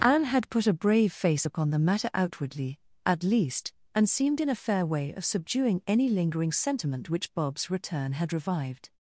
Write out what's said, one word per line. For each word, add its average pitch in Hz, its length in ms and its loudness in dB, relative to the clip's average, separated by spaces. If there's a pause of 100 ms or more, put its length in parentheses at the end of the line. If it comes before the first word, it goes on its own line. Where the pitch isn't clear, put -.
Anne 285 200 6
had 254 260 0
put 226 160 0
a 214 80 4
brave 208 400 4
face 156 320 2
upon 151 280 -2
the 151 80 2
matter 180 340 0
outwardly, 143 680 -4 (260)
at 175 160 2
least 180 520 0 (220)
and 214 120 4
seemed 285 320 0
in 302 100 0
a 254 60 0
fair 190 300 0
way 151 280 -2
of 185 120 -8
subduing 208 640 0
any 240 220 2
lingering 165 420 0
sentiment 147 580 -4
which 170 240 -4
Bob's 151 380 -4
return 147 420 -4
had 160 220 -2
revived. 147 560 -4 (280)